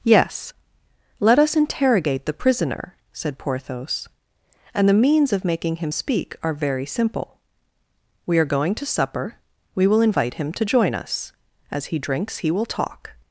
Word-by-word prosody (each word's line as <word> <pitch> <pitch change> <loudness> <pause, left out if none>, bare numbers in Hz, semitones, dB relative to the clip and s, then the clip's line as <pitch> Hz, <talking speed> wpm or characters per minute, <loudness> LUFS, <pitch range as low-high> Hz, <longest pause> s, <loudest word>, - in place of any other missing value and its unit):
"Yes, 230 - +4 0.7
let 225 +4 +6
us 300 +2 +5
interrogate 225 - +2
the 150 0 -5
prisoner," 180 - 0 0.2
said 145 -4 -5
Porthos, 130 0 -5 0.7
"and 200 0 +3
the 205 +4 +6
means 290 -4 +4
of 195 - -1
making 165 -1 -1
him 160 -3 -4
speak 200 - -2
are 160 -1 0
very 140 -3 -2
simple. 225 +10 -3 0.9
We 170 -1 +2
are 160 - +5
going 145 +7 0
to 285 - -6
supper; - - -2 0.4
we 185 0 +3
will 215 +3 +5
invite 200 - +2
him 150 +1 -4
to 220 - -1
join 220 -3 +3
us; - - -5 0.4
as 145 -1 -4
he 160 - -2
drinks 150 +8 -3
he 160 - 0
will 210 +7 -1
talk." - - -6
175 Hz, 160 wpm, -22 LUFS, 150-225 Hz, 0.9 s, let